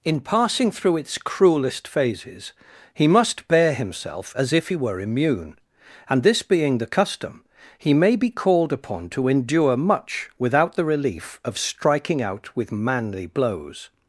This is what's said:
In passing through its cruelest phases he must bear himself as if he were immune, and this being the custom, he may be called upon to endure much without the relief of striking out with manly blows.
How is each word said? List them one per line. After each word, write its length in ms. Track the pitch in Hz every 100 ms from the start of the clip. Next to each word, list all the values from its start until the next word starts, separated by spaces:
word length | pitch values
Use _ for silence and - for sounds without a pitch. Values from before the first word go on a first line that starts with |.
In 160 | 160 156
passing 520 | - 220 240 - 240
through 260 | - 190 165
its 220 | 143 -
cruelest 680 | - - 190 151 131 - -
phases 640 | 156 127 98 - 98 - _ - - -
he 160 | - 151
must 400 | 202 226 - -
bear 240 | 165 165
himself 580 | 131 104 - - 78 -
as 200 | - 131
if 160 | 165 -
he 80 |
were 260 | 175 123 92
immune, 560 | 104 120 156 104 76 - _ _ - - -
and 140 | 135
this 220 | 160 233
being 340 | - 180 147 123
the 80 |
custom, 580 | 113 - 196 - 76 - _ _ - _
he 160 | 156
may 200 | 143 190
be 140 | 233 240
called 440 | - 190 175 160
upon 360 | 135 - 92 87
to 180 | - 127
endure 480 | 135 120 160 143
much 540 | 123 175 180 - - - _
without 400 | 123 143 170
the 100 | -
relief 540 | 160 151 139 82 - -
of 120 | 127 -
striking 640 | - - 156 147 - 156
out 360 | 104 101 - -
with 160 | 110
manly 540 | 107 113 127 110 95 90
blows. 600 | - 123 90 73 - - _